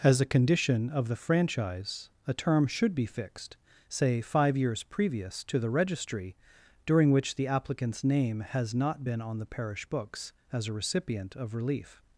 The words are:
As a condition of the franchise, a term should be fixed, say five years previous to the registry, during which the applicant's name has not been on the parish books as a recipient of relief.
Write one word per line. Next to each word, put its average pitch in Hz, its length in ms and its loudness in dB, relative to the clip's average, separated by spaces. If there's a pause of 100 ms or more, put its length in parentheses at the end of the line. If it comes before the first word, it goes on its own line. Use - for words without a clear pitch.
As 135 160 8
a 135 60 4
condition 127 640 4
of 135 180 -2
the 117 80 -2
franchise, 107 920 -2 (160)
a 135 80 -4
term 156 320 2
should 196 300 0
be 127 100 0
fixed, - 520 -12 (300)
say 123 320 0
five 143 380 2
years 123 240 0
previous 120 640 -4
to - 160 -2
the 117 100 -2
registry, 127 640 -4 (520)
during 156 240 6
which 135 240 4
the 135 100 -2
applicant's 131 580 -4
name 135 360 2
has 110 340 -4
not 143 320 0
been 120 180 -2
on 113 180 -6
the 107 60 -6
parish 107 420 -8
books - 500 -8 (180)
as 113 160 -4
a 110 60 -4
recipient 107 640 -4
of 117 180 -8
relief. 123 480 -4 (160)